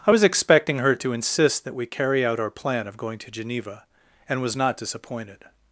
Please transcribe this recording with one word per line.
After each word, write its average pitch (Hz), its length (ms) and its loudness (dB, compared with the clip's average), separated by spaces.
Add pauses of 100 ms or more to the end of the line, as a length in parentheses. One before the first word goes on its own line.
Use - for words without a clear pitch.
I 208 40 6
was 208 140 6
expecting 160 540 4
her 127 180 4
to 127 160 -4
insist 131 540 0
that 131 80 -12
we 123 100 -4
carry 131 400 -2
out 117 160 0
our 107 100 -2
plan 120 380 -4
of 104 80 -14
going 110 220 -8
to 117 120 -16
Geneva, 110 540 -8 (460)
and 131 100 -2
was 123 160 -2
not 131 220 0
disappointed. 113 720 -12 (260)